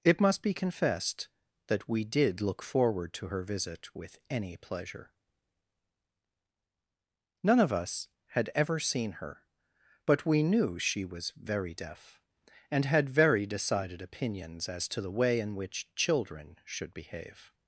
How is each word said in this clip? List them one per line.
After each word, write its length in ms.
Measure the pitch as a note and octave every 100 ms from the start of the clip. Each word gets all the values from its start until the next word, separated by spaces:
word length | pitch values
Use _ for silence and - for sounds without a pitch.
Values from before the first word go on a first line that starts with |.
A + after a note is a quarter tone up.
It 160 | E3+ E3+
must 220 | G3 F#3+
be 120 | G#3
confessed 720 | F#3+ F#3 - D3+ F2 - - - _ _ _ _
that 200 | G#2 -
we 160 | A2+
did 380 | G#2+ C#3+ C3 F2+
look 220 | G2+ -
forward 500 | - C3+ A#2+ F#2+ E2+
to 140 | - F#2
her 160 | F#2+
visit 500 | F#2 G2+ F2 E2+ -
with 240 | - F#2 - _
any 280 | B2+ F#2+ E2+
pleasure. 540 | - F2+ F2+ - - _ _ _ _ _ _ _ _ _ _ _ _ _ _ _ _ _ _ _ _ _ _ _
None 160 | F#3 B3
of 140 | E3+
us 340 | F#2+ F2+ - - _ _
had 220 | B2 A2+
ever 240 | C#3+ D3+ D#3+
seen 340 | - C3 A2
her, 320 | - D2 - _ _ _ _ _ _
but 200 | - C#3+
we 160 | D#3+ D3+
knew 380 | D#3 A3 C3+ F2
she 240 | - G#2+
was 280 | F#2 F2 -
very 420 | - G2+ G#2 F2+
deaf, 480 | E2 E2 E2 - - _ _ _ - _
and 140 | C#3+
had 240 | C#3 D#3+ C#3
very 360 | C3+ D#3 A2+
decided 560 | G2+ G#2 - G#2 F#2+ F2+
opinions 680 | F#2 - B2 G2+ E2 E2 -
as 180 | F2+ -
to 120 | -
the 100 | F#2+
way 280 | G#2 B2 A#2+
in 160 | G#2
which 380 | G2 F#2+ - -
children 640 | - - D3+ G#2 D2+ D2+ E2+
should 300 | - - -
behave. 580 | - D#2 E2+ D#2+ - - _